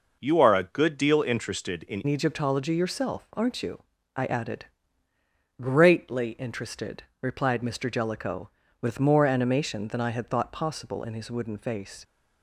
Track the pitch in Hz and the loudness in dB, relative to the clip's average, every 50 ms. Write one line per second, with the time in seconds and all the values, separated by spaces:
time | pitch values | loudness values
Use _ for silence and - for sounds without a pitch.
0 | _ _ _ _ 110 131 165 170 139 113 101 95 92 - _ - 151 165 147 135 | _ _ _ _ -2 2 6 8 8 8 8 6 2 -2 _ 2 2 2 2 2
1 | 143 143 151 151 - - 120 113 - - 92 - - 98 90 82 - - 110 98 | 2 4 4 4 4 2 0 -2 -2 -4 -8 -6 -6 -6 -8 -8 -8 -8 -8 -4
2 | - 143 147 139 165 156 - - 151 139 135 139 135 160 165 170 180 175 - - | -2 -2 -2 0 -2 -2 -2 0 -2 0 0 -2 -2 -2 -2 -2 -2 -4 -4 -6
3 | 269 247 - - _ _ - - 226 254 - - - 87 - - _ _ _ _ | -4 -6 -6 -8 _ _ -6 -2 -2 -2 -2 -4 -8 -8 -10 -12 _ _ _ _
4 | _ _ _ 131 131 - - 120 120 120 110 - - _ _ _ _ _ _ _ | _ _ _ -6 -4 -2 -2 -4 -4 -6 -10 -10 -12 _ _ _ _ _ _ _
5 | _ _ _ _ _ _ _ _ _ _ _ - 120 131 131 147 170 180 175 - | _ _ _ _ _ _ _ _ _ _ _ -8 -6 0 6 8 8 8 8 6
6 | - - 120 127 120 113 110 - 131 120 113 - 120 - - - 110 107 - - | 0 -6 -4 -4 -4 -4 -6 -8 -8 -8 -8 -8 -10 -10 -10 -10 -10 -10 -10 -12
7 | - _ _ _ - 127 - - 143 131 123 113 117 120 110 - - 123 - 123 | -16 _ _ _ -6 -6 -4 0 0 0 0 0 -2 -4 -6 -4 -6 -4 -2 -2
8 | 113 113 110 - - 104 85 - 98 - _ _ _ _ _ _ - 120 - - | -2 -2 -4 -6 -6 -6 -6 -6 -8 -14 _ _ _ _ _ _ -6 -6 -2 2
9 | 135 147 147 151 147 135 131 127 123 123 127 139 156 - - 107 101 110 - 120 | 4 4 6 6 6 4 2 2 2 2 0 0 -2 -4 -6 -8 -8 -6 -4 -4
10 | 117 117 113 123 110 _ 131 120 - - - - 160 160 - - - - 101 - | -4 -4 -4 -6 -6 _ -2 -2 -2 -4 -6 -6 -6 -6 -6 -8 -10 -10 -8 -8
11 | - 117 110 113 107 - 120 120 113 117 104 104 _ 127 113 101 98 - - - | -8 -8 -10 -10 -10 -8 -8 -6 -6 -6 -8 -8 _ -6 -6 -6 -8 -12 -16 -20
12 | - _ _ _ _ _ _ _ | -20 _ _ _ _ _ _ _